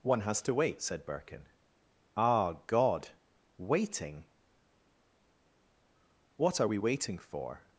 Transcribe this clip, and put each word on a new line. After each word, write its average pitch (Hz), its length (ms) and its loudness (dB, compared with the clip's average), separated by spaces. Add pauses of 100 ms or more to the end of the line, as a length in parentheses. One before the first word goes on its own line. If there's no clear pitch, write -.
"One 127 200 2
has 104 220 -2
to 135 100 0
wait," 139 280 0
said - 260 -6
Birkin. - 440 -12 (680)
"Ah 107 500 2
God! 113 440 2 (460)
Waiting! 92 720 -4 (2000)
What 175 240 2
are 117 80 4
we 107 120 2
waiting 110 420 0
for?" 67 500 -10 (100)